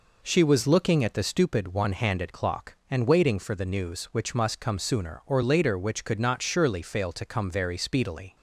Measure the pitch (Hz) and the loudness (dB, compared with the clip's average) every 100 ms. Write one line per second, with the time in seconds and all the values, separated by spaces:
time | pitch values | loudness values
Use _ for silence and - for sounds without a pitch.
0 | _ _ - 185 156 135 131 175 - 160 | _ _ 0 2 6 6 6 4 4 2
1 | 110 - 98 - 180 117 92 95 104 90 | 2 -2 -2 0 2 0 -2 -2 -2 0
2 | 113 90 87 - 101 - - - _ 131 | 0 0 -4 -2 -2 -2 -10 -20 _ -2
3 | 117 170 156 98 - 98 92 98 87 85 | 4 4 4 0 -4 -4 -2 -2 -4 -8
4 | - 117 - 123 110 - - 98 - 120 | -6 -4 -2 -2 -2 -2 -4 -4 -2 -2
5 | 85 - - 135 120 160 151 95 101 - | -2 -12 -2 0 2 2 2 0 -2 -6
6 | - 107 123 123 - 180 151 90 - 110 | -4 -2 0 -2 -2 2 2 0 -4 -4
7 | 92 - - 117 98 95 90 90 - 135 | -4 -6 -6 -4 -2 -2 -2 -4 -2 -2
8 | 104 82 95 _ | -2 -6 -16 _